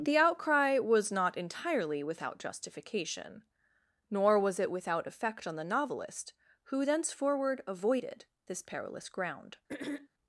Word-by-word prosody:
The 300 0 +5
outcry 295 -4 +6
was 220 -2 +4
not 185 -2 +2
entirely 170 - -2
without 160 +3 -6
justification, - - -6 0.7
nor 205 0 +6
was 200 -2 +1
it - - +1
without 175 -2 -2
effect 225 -3 -4
on 165 -2 -5
the 155 - -6
novelist, 275 - -2 0.3
who 275 0 -1
thenceforward 280 -3 +1
avoided 205 +7 -1 0.2
this - - -6
perilous - - -9
ground. - - -6
220 Hz, 120 wpm, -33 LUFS, 180-280 Hz, 0.7 s, outcry